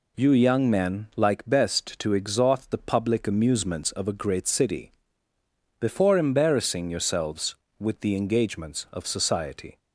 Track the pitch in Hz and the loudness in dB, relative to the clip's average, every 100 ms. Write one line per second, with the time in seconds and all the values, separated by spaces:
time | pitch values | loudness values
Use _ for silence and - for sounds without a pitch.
0 | _ - 139 131 123 131 131 101 92 98 | _ 0 4 6 6 4 2 2 0 -4
1 | 107 - 104 101 - 139 110 - - - | -8 0 2 0 0 0 2 -2 -6 -6
2 | 107 101 98 104 127 131 - - - 120 | -2 -2 0 2 2 2 -4 -8 -2 -2
3 | 117 113 - 104 117 120 92 82 76 - | 0 -2 0 2 2 2 -2 -4 -6 -4
4 | 98 101 104 92 - - 123 76 - _ | -6 -4 -2 -2 -2 0 -2 -2 -10 _
5 | _ _ _ _ _ _ _ _ 113 - | _ _ _ _ _ _ _ _ -4 2
6 | 196 190 151 135 160 135 - 92 87 85 | 4 4 2 2 2 2 0 -4 -6 -4
7 | - 92 78 78 - - _ _ 104 - | -2 -2 -4 -6 -10 -10 _ _ -6 -2
8 | 107 98 101 113 110 - 80 - - - | -2 -2 0 0 0 -4 -10 -12 -10 -10
9 | - 98 - 90 73 - 58 _ _ | -8 -4 -2 -2 -4 -10 -18 _ _